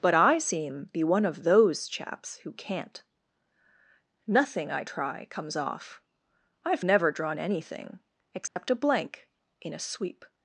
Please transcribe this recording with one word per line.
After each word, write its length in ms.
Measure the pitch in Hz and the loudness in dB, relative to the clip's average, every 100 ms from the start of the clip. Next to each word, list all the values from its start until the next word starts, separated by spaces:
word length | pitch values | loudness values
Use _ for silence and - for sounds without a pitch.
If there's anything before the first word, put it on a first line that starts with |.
'But 120 | 180 | 6
I 240 | 160 202 330 | 6 6 4
seem 500 | - 165 151 139 - | 0 -4 -4 -8 -6
be 120 | 165 | -2
one 220 | 160 190 | 2 4
of 180 | 202 - | 2 0
those 440 | 165 202 214 143 - | 6 8 6 2 -6
chaps 520 | - - - - - | -8 -8 -10 -14 -14
who 120 | 165 | -14
can't. 500 | - - 185 - - _ _ _ _ _ _ _ _ _ _ _ _ - | -14 -8 -8 -8 -18 _ _ _ _ _ _ _ _ _ _ _ _ 2
Nothing 440 | 220 277 185 147 | 2 2 -4 -4
I 120 | 147 | -6
try 460 | - - 139 - - | -6 -6 -6 -8 -12
comes 280 | - 156 156 | -10 -6 -4
off. 440 | 139 - - - _ _ _ _ _ _ | -4 -6 -12 -20 _ _ _ _ _ _
I've 200 | 330 359 | -4 -2
never 280 | 180 202 170 | 2 4 4
drawn 280 | 151 160 156 | 0 -6 -4
anything 640 | 165 185 - - - - _ _ _ | -4 -4 -6 -12 -14 -18 _ _ _
except 360 | 180 - - - | -12 -10 -10 -2
a 60 | 247 | 0
blank 520 | 285 247 - - _ _ _ _ | 2 2 -2 -14 _ _ _ _
in 100 | 170 | -12
a 60 | 156 | -10
sweep. 480 | - - 185 - - _ | -10 -8 -8 -8 -20 _